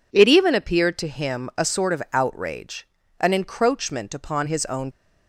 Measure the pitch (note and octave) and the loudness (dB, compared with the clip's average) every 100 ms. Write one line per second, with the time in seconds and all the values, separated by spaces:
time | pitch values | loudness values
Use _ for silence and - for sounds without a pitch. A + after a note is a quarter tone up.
0 | _ G3+ G#3 E4 F#4 A#3 - E3+ E3+ E3+ | _ 6 8 8 6 0 0 2 2 0
1 | D#3+ B2+ C#3+ B2 B2+ - D#3+ - F#3+ D#3+ | -10 -6 -4 -4 -6 -4 -4 -2 -2 -2
2 | - B2+ C3 - F2 B1+ G1+ - - _ | -2 0 0 -2 -8 -8 -12 -16 -16 _
3 | _ _ F3 F#3+ F#3 - A#3 C#4 - C3 | _ _ 0 0 -4 0 0 0 -6 -8
4 | G2+ C#3+ - D3+ D3 D#3 - C3 C3 _ | -8 -12 -6 -4 -2 -4 -4 -6 -8 _
5 | _ _ | _ _